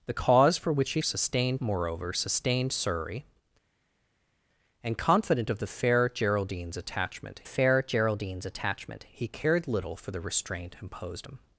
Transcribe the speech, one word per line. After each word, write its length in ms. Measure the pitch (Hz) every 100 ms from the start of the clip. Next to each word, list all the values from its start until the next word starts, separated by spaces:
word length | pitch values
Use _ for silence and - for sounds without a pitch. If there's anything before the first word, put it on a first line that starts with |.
| -
The 60 |
cause 440 | - - 123 143 185
for 160 | 170
which 180 | 143 135
he 100 | 139
sustained, 600 | - - - 127 127 131
moreover, 520 | 117 95 85 85 87
sustained 600 | - - - 127 123 127
Surrey, 520 | - - 82 80 107 - _ _ _ _ _ _ _ _ _ _ _ _ _ _ _
and 140 | 117 113
confident 500 | - 190 - 131 110
of 100 | 104
the 80 | 104
Fair 420 | - 123 120 123
Geraldine's 680 | - 104 104 95 90 87 87
attachment 640 | - - 92 - 104 -
Fair 400 | - - 131 131
Geraldine's 640 | 131 117 110 104 95 90
attachment, 600 | 92 - 104 98 - 107 -
he 180 | - 117
cared 400 | - 156 170 165
little 280 | 107 85 82
for 160 | -
the 100 | 92
restraint 540 | 87 - - 87 87 -
imposed 460 | - - 87 87
him. 180 | - 139 _